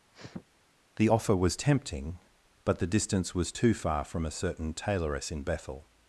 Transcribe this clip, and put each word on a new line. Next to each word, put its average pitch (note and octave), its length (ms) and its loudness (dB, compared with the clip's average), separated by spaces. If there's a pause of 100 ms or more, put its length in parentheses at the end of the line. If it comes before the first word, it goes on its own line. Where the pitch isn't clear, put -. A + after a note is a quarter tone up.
(960)
The A2 120 4
offer A2 280 4
was F2+ 200 2
tempting, E2+ 680 -2 (460)
but F#2+ 140 2
the F#2+ 60 2
distance F#2+ 480 0
was F2 200 0
too A#2 220 4
far D2+ 300 -2
from E2 220 -4
a D#2 60 -2
certain D#2+ 420 -4
tailoress D#2+ 560 -2
in D2 140 -6
Bethel. C#2 420 -6 (240)